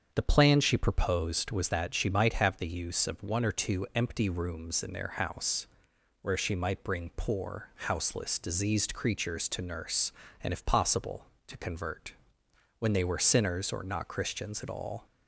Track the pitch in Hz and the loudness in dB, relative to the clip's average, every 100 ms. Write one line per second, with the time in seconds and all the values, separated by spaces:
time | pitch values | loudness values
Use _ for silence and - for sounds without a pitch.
0 | _ - - - 147 143 - 113 - - | _ -2 4 8 8 8 6 2 2 4
1 | - 87 82 82 - 92 87 87 87 - | 4 2 0 -2 -2 -2 0 -2 -2 0
2 | 101 98 113 - 98 - 82 90 85 85 | 2 4 4 4 2 2 -6 -4 -4 -2
3 | - 78 98 110 113 - - 95 98 117 | -2 -4 -4 0 0 0 -2 -2 -2 -2
4 | 123 - 101 85 87 80 82 - - 92 | -2 0 0 0 -4 -4 -4 -4 -4 -6
5 | 92 - 85 - - - - _ _ _ | -6 -4 -4 -4 -4 -4 -8 _ _ _
6 | _ _ - 92 - 95 90 98 - 90 | _ _ -2 -2 0 0 -2 -2 -4 -4
7 | 85 - - 101 92 95 - - - 85 | -4 -4 -2 -2 -4 -8 -12 -10 -4 -2
8 | - - - - - 87 101 107 - - | -2 -6 -6 -6 -4 -2 2 0 0 -2
9 | 123 98 - 85 - - 90 82 82 - | -2 0 -4 -4 -4 -4 -6 -8 -4 -4
10 | - - - - - 87 - 117 - - | -4 -8 -20 -8 -6 -2 2 4 4 0
11 | - 50 - _ - - - 85 82 78 | -2 -10 -14 _ -20 -8 -8 -6 -6 -8
12 | - - _ _ _ _ _ _ 113 101 | -14 -18 _ _ _ _ _ _ 2 2
13 | 90 87 - 127 98 87 - 107 95 95 | 2 2 4 4 4 -2 -4 -6 -4 -6
14 | - - - - 101 104 104 98 104 104 | -4 -4 -4 -4 -6 -6 -6 -6 -6 -8
15 | - _ | -12 _